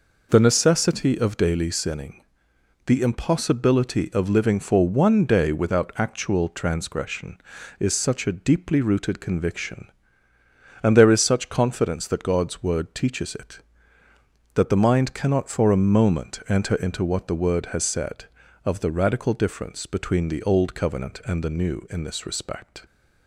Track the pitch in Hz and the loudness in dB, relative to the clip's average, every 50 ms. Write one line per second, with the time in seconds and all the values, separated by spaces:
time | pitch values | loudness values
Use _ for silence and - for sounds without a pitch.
0 | _ _ _ _ _ _ - 113 113 120 - - - 156 165 - - - 160 - | _ _ _ _ _ _ 4 6 6 6 4 4 2 2 2 4 0 -2 -2 0
1 | - 135 123 - 120 104 104 - 95 85 85 85 85 85 - - - 82 78 76 | -2 -2 0 0 -2 -4 0 0 0 0 2 0 -2 -4 -4 -4 -6 -6 -6 -6
2 | 69 - - - _ _ _ _ _ _ _ _ _ _ _ _ _ - 123 - | -10 -14 -16 -20 _ _ _ _ _ _ _ _ _ _ _ _ _ 0 2 2
3 | 127 123 117 - - - 165 160 - - 147 123 - 127 131 127 127 - - 110 | 2 -2 -2 -2 -2 -2 -2 0 0 -2 -2 2 2 4 4 4 2 0 -2 -2
4 | 107 - - 101 92 98 101 107 110 117 104 98 - - 104 98 90 90 98 127 | -2 0 -2 -2 0 2 2 2 4 2 0 0 0 2 4 4 4 4 2 2
5 | 175 214 220 214 170 127 117 95 80 76 78 76 87 82 95 87 82 - - - | 2 4 4 2 2 2 2 2 2 0 0 -2 -2 0 0 -2 -2 -2 -4 -4
6 | 110 110 - - - - 104 90 85 82 _ - - 87 80 82 78 - - - | -4 -4 -4 -10 -4 -2 0 0 0 -2 _ -4 -4 -2 -2 -2 -6 -6 -6 -8
7 | 65 - - - - - - _ _ - - - - - - _ 101 95 - - | -6 -6 -10 -12 -12 -16 -18 _ _ -20 -20 -20 -20 -20 -6 _ -2 -2 -2 0
8 | - 135 123 - - 110 90 87 _ - 151 180 - - 165 143 123 107 101 98 | -2 -2 -2 -2 -2 -4 -4 -2 _ 2 2 2 2 -2 0 0 2 2 0 0
9 | - - 95 - - - 92 82 82 85 - - - - - - - _ _ _ | 0 -4 -6 -6 -6 -4 -4 -2 -2 -4 -4 -6 -12 -12 -12 -16 -18 _ _ _
10 | _ _ _ _ _ _ _ _ _ _ _ _ _ - - - - 110 110 117 | _ _ _ _ _ _ _ _ _ _ _ _ _ -20 -14 -2 0 6 8 10
11 | 110 110 110 110 - - 127 120 - _ - - 120 123 123 - 123 - 82 80 | 10 10 8 4 4 0 0 0 -2 _ 0 0 0 0 0 -2 -2 -2 -2 -8
12 | - - 90 85 - 95 92 90 90 - - - - 90 85 80 82 - _ - | -4 -6 -6 -4 -2 0 0 0 0 -2 -6 -6 -4 -2 -2 -2 -4 -6 _ -4
13 | - 127 - - 82 - - - - _ - - _ _ _ _ _ _ _ _ | -4 -4 -4 -6 -10 -10 -10 -16 -16 _ -20 -20 _ _ _ _ _ _ _ _
14 | _ _ _ _ _ _ _ _ _ _ _ - 95 - 104 95 107 117 127 131 | _ _ _ _ _ _ _ _ _ _ _ 0 2 2 2 2 4 4 4 2
15 | 131 123 - - - 139 139 135 - - - - 113 107 101 95 95 98 101 107 | 0 -2 -4 -4 -2 -2 -2 -2 -4 -6 -2 0 2 4 4 4 4 4 4 4
16 | 113 104 87 71 60 - - - - - 101 98 98 - 107 - - 90 - - | 4 4 2 0 -4 -10 -16 -18 -4 -2 -2 0 0 0 -2 -2 -2 -4 -4 -4
17 | 95 85 90 92 - - 87 82 90 87 87 87 - - - 82 - - - 87 | -2 -2 -2 -4 -2 -4 -4 -2 0 0 0 -2 -4 -6 -6 -6 -6 -4 -4 -6
18 | 76 - - - - _ _ _ - - _ _ _ 101 90 98 - 82 78 87 | -6 -6 -10 -14 -18 _ _ _ -20 -20 _ _ _ -4 -4 -2 -4 -4 0 0
19 | 92 104 117 123 - 123 110 - 110 92 - - - - - - - - - 92 | 0 0 0 -2 -2 -4 -2 0 -2 -4 -2 -8 -14 -12 -12 -14 -12 -8 -8 -8
20 | - - 98 90 85 80 78 - - 101 98 95 92 87 - - - 82 73 65 | -4 0 0 0 0 -2 -4 -4 0 2 2 2 2 0 -2 -4 -4 -4 -4 -6
21 | 65 67 - - - - 90 82 80 80 78 85 90 87 71 53 - - - 87 | -8 -10 -12 -12 -8 -4 -4 -4 -4 -4 -4 -2 -2 -2 -4 -6 -10 -10 -10 -8
22 | 78 73 - - - - - - - - - - - _ _ - - _ _ _ | -8 -8 -10 -10 -10 -10 -10 -10 -10 -10 -12 -12 -14 _ _ -20 -20 _ _ _
23 | _ _ _ _ _ | _ _ _ _ _